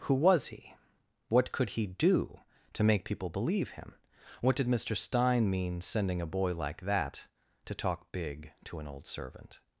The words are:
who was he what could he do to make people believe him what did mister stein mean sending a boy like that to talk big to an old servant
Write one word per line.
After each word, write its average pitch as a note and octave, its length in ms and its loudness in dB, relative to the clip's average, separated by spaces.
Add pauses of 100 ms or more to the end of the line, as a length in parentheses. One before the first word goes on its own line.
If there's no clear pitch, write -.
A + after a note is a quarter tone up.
who C3+ 100 4
was D#3+ 320 4
he - 260 -14 (560)
what B2 220 4
could B2 200 -2
he A2 140 -2
do G#2+ 540 0 (340)
to - 100 2
make G#2+ 220 4
people F#2+ 240 -4
believe C3+ 420 -2
him - 220 -14 (480)
what B2+ 140 2
did B2 120 0
mister A#2 280 0
stein B2 520 2
mean F2+ 320 0
sending F#2 400 0
a E2 140 -4
boy F#2 220 0
like D2+ 260 -4
that F2+ 460 -2 (380)
to G2+ 100 -6
talk - 360 -4
big D#2 400 -6 (120)
to - 160 -8
an D2+ 80 -6
old C#2 180 -10
servant - 540 -10 (220)